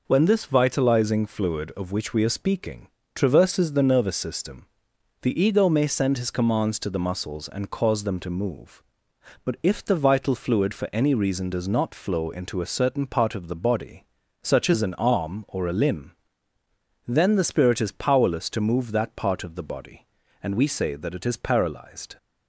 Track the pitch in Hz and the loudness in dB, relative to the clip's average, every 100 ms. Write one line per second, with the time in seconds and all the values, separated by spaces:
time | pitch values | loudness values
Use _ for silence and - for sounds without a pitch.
0 | _ 135 165 220 - 131 127 - 123 117 | _ 4 4 2 2 2 2 2 4 4
1 | 107 107 107 - 92 78 80 - 90 101 | 2 0 -2 -2 -2 -2 -6 -8 -4 -4
2 | - 113 110 - 190 196 - 60 - _ | 0 0 0 0 -2 -2 -6 -12 -18 _
3 | _ - 135 147 185 - 165 143 135 131 | _ 0 4 6 4 2 0 2 4 4
4 | 101 - 85 - - 64 - _ _ _ | 2 -4 -6 -8 -12 -16 -20 _ _ _
5 | _ _ 127 - 208 202 190 156 147 - | _ _ -4 2 2 4 4 4 2 0
6 | 135 131 123 - 117 110 110 104 101 92 | 0 0 -2 0 0 2 0 -2 -4 -2
7 | 90 92 80 76 - 98 101 - 113 107 | -2 -4 -6 -8 -10 -10 -8 -2 0 0
8 | 101 92 90 90 101 71 - - _ _ | -2 -4 -4 -4 -4 -8 -18 -20 _ _
9 | _ _ - - - 123 180 208 - 175 | _ _ -20 -8 -8 0 0 0 0 2
10 | 139 135 139 127 - 110 98 - 104 110 | 4 4 2 -2 2 2 2 -2 -4 0
11 | 143 127 98 90 92 90 90 117 156 - | 2 2 0 0 -2 -2 0 -2 -2 -6
12 | - 85 80 90 92 95 87 - 127 143 | -2 -2 -2 -6 -6 -4 -4 -2 -2 -2
13 | 139 - 110 101 85 85 113 117 - - | -2 0 0 -2 -8 -2 0 0 -4 -16
14 | _ _ _ _ - 131 - 117 98 - | _ _ _ _ 0 2 4 2 0 0
15 | 120 110 80 101 104 - 87 92 143 85 | 0 2 -2 -8 -8 -4 -2 0 0 -2
16 | 67 _ _ _ _ _ _ _ _ _ | -8 _ _ _ _ _ _ _ _ _
17 | - 123 190 208 175 - 127 117 107 - | -2 2 2 2 2 4 4 4 -2 -2
18 | - 135 110 82 - 113 107 123 120 107 | 2 4 4 0 -6 -2 0 -2 -2 -4
19 | 113 - 107 95 87 82 78 69 - - | -4 -4 -4 -2 -6 -10 -8 -10 -10 -20
20 | _ _ _ _ 104 101 147 - 82 73 | _ _ _ _ -4 0 0 0 -2 -2
21 | 85 87 - - - 120 87 69 - - | -8 -4 -4 -4 0 0 0 -4 -14 -18
22 | - - _ _ | -18 -20 _ _